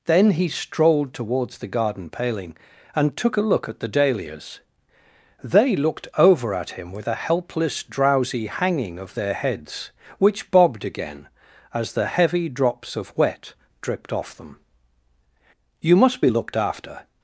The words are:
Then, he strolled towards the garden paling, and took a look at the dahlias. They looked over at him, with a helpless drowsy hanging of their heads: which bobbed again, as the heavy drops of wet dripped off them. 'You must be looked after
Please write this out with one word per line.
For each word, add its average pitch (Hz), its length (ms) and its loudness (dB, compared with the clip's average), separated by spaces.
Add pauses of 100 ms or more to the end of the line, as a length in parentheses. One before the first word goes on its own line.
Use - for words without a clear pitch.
Then, 196 260 6
he 175 180 0
strolled 151 640 2
towards 120 460 -4
the - 80 -8
garden 98 420 -4
paling, 104 480 -6 (380)
and 151 200 0
took - 220 0
a 214 100 0
look 175 220 0
at 113 100 -12
the - 80 -6
dahlias. 104 720 -2 (840)
They 202 320 4
looked 156 320 -2 (100)
over 151 380 6
at 87 160 -6
him, 90 200 -12
with 101 160 -8
a 117 80 -2
helpless - 680 -4
drowsy 135 640 0
hanging 127 500 -2
of 95 160 -12
their 101 220 -2
heads: - 560 -6 (260)
which - 320 2
bobbed 160 340 4
again, 76 460 -8 (420)
as 117 220 -4
the 107 140 -2
heavy 170 420 0
drops 127 460 -2
of 104 200 -8
wet - 380 -2 (280)
dripped - 300 -6
off 104 240 -6
them. 76 240 -18 (1200)
'You 165 140 6
must 247 280 4
be 139 80 6
looked 113 320 2
after - 480 -4 (200)